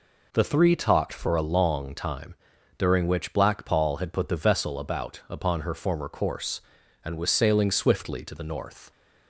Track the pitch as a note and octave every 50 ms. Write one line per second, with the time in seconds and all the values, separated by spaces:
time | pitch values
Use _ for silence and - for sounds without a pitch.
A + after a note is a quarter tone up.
0 | _ _ _ _ _ _ - A2+ G#2+ - - D3+ F3 F3 F3 - - - F#2+ D#2
1 | D2+ - - - - F2+ E2+ D#2+ D#2 D#2 E2+ F#2 F2+ E2 D2+ C#2+ C#2 C2+ C2+ -
2 | - D#2+ C#2+ C2+ - - D#2 _ _ _ _ _ _ _ _ _ F#2+ F2+ F#2 F#2
3 | F2 F2 F2+ F2 - - _ G2+ G2 G#2 G#2 - - - F2+ D#2+ D#2 D2+ D2 D2+
4 | F2+ E2+ - F#2+ F2 - F2+ D#2+ - G#2+ G2+ - - D#2+ C#2+ C#2 D2 - E2 C#2+
5 | B1 A#1+ - - - - - D#2+ - F#2 F2 D#2+ D2+ E2+ D#2+ - - G2 F2 D#2
6 | C#2+ C#2+ - - G2+ F#2 C2 - - - - - _ _ _ _ _ _ _ _
7 | _ E2+ E2 D#2+ E2+ - - - A#2+ G#2+ G#2+ G#2 G#2 G2+ - - - - - -
8 | - - C#2+ B1+ C#2+ - D#2 C#2+ D2+ D#2 D2+ C#2 - - - - - - _ _
9 | _ _ _ _ _